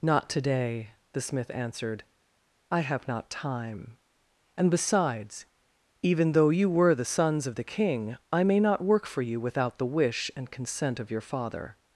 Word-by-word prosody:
"Not 155 -2 +3
today," 125 -7 -1 0.2
the 135 - -3
smith 125 -1 -4
answered. 115 -3 -6 0.7
"I 170 - +3
have 140 -5 -3
not 115 -3 -5
time; 115 -4 -7 0.6
and 180 -1 +4
besides, 165 - +1 0.6
even 165 -2 +3
though 155 -1 +7
you 190 +6 +4
were 175 -1 +6
the 125 -3 -4
sons 155 +1 +1
of 130 -4 -5
the 120 - -5
king, 125 - -2 0.2
I 170 +2 +4
may 195 +1 +5
not 205 -3 +3
work 210 +2 +4
for 135 - -4
you 115 -1 -3
without 125 +1 -2
the 130 - -1
wish 125 -3 0
and 130 -3 -9
consent 125 +1 -4
of 115 -3 -9
your 110 0 -3
father. 115 0 -7
135 Hz, 170 wpm, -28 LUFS, 120-165 Hz, 0.7 s, though